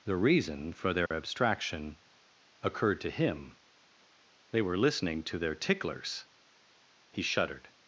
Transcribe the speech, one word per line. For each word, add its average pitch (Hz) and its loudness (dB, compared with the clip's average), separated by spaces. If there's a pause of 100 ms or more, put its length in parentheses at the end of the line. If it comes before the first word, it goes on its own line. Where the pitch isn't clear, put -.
The 98 0
reason 90 2
for 92 0
their 85 2
abstraction 80 -2 (640)
occurred - 0
to 82 -4
him. 73 -2 (920)
They 113 2
were 90 0
listening 95 2
to - -6
their 80 0
ticklers! - -4 (880)
He 98 -6
shuddered. 80 -2 (180)